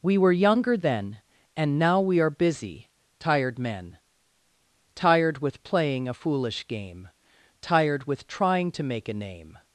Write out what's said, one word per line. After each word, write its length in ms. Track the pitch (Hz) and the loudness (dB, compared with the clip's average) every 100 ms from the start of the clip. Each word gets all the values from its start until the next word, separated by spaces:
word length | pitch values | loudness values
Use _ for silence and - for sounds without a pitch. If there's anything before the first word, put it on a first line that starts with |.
We 140 | 175 196 | 2 4
were 140 | 185 | 4
younger 460 | 180 202 226 240 233 | 6 4 4 2 0
then, 420 | 165 113 101 107 _ _ _ | 0 -2 -4 -12 _ _ _
And 220 | - 151 143 | -4 0 2
now 240 | 165 185 | 2 2
we 180 | 190 180 | 2 2
are 120 | 156 | 2
busy, 580 | 147 170 156 104 80 - _ _ _ | 2 0 0 -10 -14 -20 _ _ _
tired 400 | 165 147 127 123 | 0 0 0 -4
men: 400 | 123 101 87 82 _ _ _ _ _ _ _ _ _ | -6 -6 -12 -20 _ _ _ _ _ _ _ _ _
Tired 440 | - 175 165 160 143 | 0 4 4 4 0
with 220 | 143 - | -6 -6
playing 460 | - 180 151 131 127 | -2 0 0 -2 -4
a 60 | |
foolish 580 | 120 165 139 120 - - | -6 -2 -2 -2 -6 -8
game, 400 | 110 95 87 92 _ _ _ _ _ | -10 -10 -16 -20 _ _ _ _ _
Tired 420 | - 170 151 143 | 0 2 2 -2
with 240 | 131 139 - | -4 -8 -8
trying 440 | - 185 185 175 | -2 0 0 -2
to 100 | - | -4
make 260 | 143 117 110 | -6 -6 -6
a 60 | |
name. 440 | 104 101 87 80 - _ | -8 -10 -12 -18 -20 _